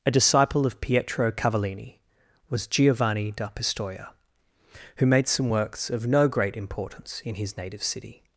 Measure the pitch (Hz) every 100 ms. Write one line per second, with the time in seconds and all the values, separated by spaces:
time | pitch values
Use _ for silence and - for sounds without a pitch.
0 | - 127 - 139 139 147 135 - - 123
1 | - - 113 107 120 107 101 98 117 _
2 | _ _ _ _ _ 123 - - 139 123
3 | 113 107 107 104 104 - - - 101 95
4 | - _ _ _ _ _ _ - - -
5 | 131 131 135 - 127 110 107 - - 120
6 | 117 143 147 127 101 107 98 - 98 -
7 | - - 117 98 101 - 92 98 - 104
8 | 107 - _